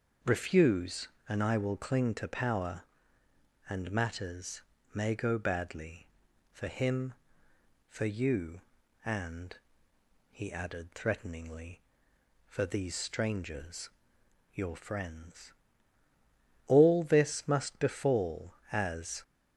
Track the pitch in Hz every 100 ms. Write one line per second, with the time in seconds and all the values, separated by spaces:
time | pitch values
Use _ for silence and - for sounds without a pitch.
0 | _ _ - 113 - 185 151 92 90 -
1 | - _ - 104 107 113 101 101 - 131
2 | 123 104 98 - 123 107 90 90 - _
3 | _ _ _ _ _ _ - 95 90 104
4 | 117 - 92 90 92 - _ _ _ 104
5 | 107 110 120 117 107 87 90 80 80 82
6 | - _ _ _ _ - - - 127 131
7 | 131 - _ - _ _ _ _ _ -
8 | 110 104 135 113 85 87 - _ _ _
9 | 110 107 87 82 90 - _ _ _ _
10 | _ _ _ - 101 85 87 87 85 -
11 | 117 101 90 82 82 80 82 87 _ _
12 | _ _ _ _ _ - 98 104 92 -
13 | - - 110 101 87 73 80 - - _
14 | _ _ _ _ _ - 92 82 - 104
15 | 90 80 85 - - _ _ _ _ _
16 | _ _ _ _ _ _ - 139 165 175
17 | 156 151 147 - - 143 - - 139 -
18 | 139 120 87 80 87 - - 107 95 82
19 | 82 - - _ _